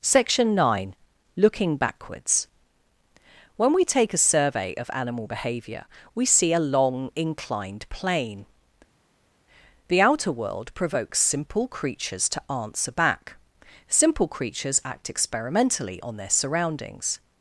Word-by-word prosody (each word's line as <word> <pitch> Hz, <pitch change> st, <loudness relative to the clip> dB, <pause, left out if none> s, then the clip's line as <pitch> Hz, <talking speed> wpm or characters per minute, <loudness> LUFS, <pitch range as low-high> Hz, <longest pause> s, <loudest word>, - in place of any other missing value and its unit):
Section 245 Hz, -4 st, +4 dB
nine 100 Hz, -, +1 dB, 0.4 s
Looking 195 Hz, -5 st, +2 dB
Backwards -, -, -1 dB, 1.1 s
When 250 Hz, +8 st, +4 dB
we 370 Hz, 0 st, +5 dB
take 240 Hz, -, +2 dB
a 175 Hz, -, +6 dB
survey 145 Hz, -, +2 dB
of 120 Hz, -, -9 dB
animal 120 Hz, -4 st, -6 dB
behaviour 120 Hz, -1 st, -7 dB, 0.3 s
we 245 Hz, -, -1 dB
see 175 Hz, -9 st, +6 dB
a 170 Hz, -, +3 dB
long 135 Hz, -3 st, 0 dB
inclined 110 Hz, -11 st, -6 dB
plane. 120 Hz, -, -4 dB, 1.4 s
The 180 Hz, +2 st, +4 dB
outer 290 Hz, +9 st, +4 dB
world -, -, -8 dB
provokes -, -, -3 dB
simple 150 Hz, -, +2 dB
creatures -, -, -3 dB
to -, -, -4 dB
answer -, -, -4 dB
back; -, -, -1 dB, 0.5 s
simple 315 Hz, -, +4 dB
creatures 135 Hz, +1 st, -1 dB
act -, -, -9 dB
experimentally 120 Hz, -, -1 dB
on 120 Hz, -2 st, -10 dB
their 100 Hz, -1 st, -12 dB
surroundings. 160 Hz, +2 st, -1 dB
150 Hz, 115 wpm, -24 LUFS, -, 1.4 s, a